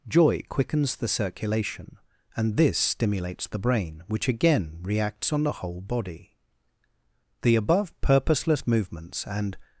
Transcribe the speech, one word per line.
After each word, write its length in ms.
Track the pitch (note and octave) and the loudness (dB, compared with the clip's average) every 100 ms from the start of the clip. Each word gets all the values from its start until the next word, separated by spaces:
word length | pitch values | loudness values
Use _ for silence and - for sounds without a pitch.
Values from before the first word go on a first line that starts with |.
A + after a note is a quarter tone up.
| A2+ | 2
Joy 340 | D#3+ D3+ F2+ - | 4 4 2 -2
quickens 460 | - C3 D3+ C#3+ | -4 0 0 0
the 120 | - A2+ | -2 -4
circulation, 880 | - G2 - G#2+ A2 G#2 - F2+ - _ _ _ | -2 -4 -4 -2 -2 -2 -8 -14 -18 _ _ _
and 220 | - A2 G#2+ | -2 0 4
this 200 | D3+ - | 2 2
stimulates 680 | - - G#2+ G2+ F2+ - - | -4 0 0 0 -4 -8 -8
the 120 | G#2 | -2
brain, 440 | A#2 A#2+ E2+ D#2 F2 | 0 0 -2 -10 -4
which 200 | G#2+ - | -2 0
again 520 | A#2 E3 C#3 D#2+ D#2+ | 2 4 4 0 -6
reacts 500 | F2+ G#2+ G#2+ - - | -4 -2 -2 -4 -4
on 120 | D3 | 0
the 80 | D3+ | -2
whole 300 | - F2+ F2 | -2 -8 -8
body. 560 | G2 B2 F#2 D#2+ - _ _ _ _ _ _ _ _ _ _ _ | -4 -4 -4 -12 -16 _ _ _ _ _ _ _ _ _ _ _
The 120 | B2 | 2
above 440 | A2+ G#2+ F#3 G3+ _ | 2 4 0 0 _
purposeless 680 | - C3+ - D#3 - D3 - | 4 4 4 0 2 0 2
movements 580 | A#2 G2 E2 E2 - | 0 0 -8 -10 -10
and 320 | - G2+ G2+ F#2 - _ | -6 -4 -4 -6 -16 _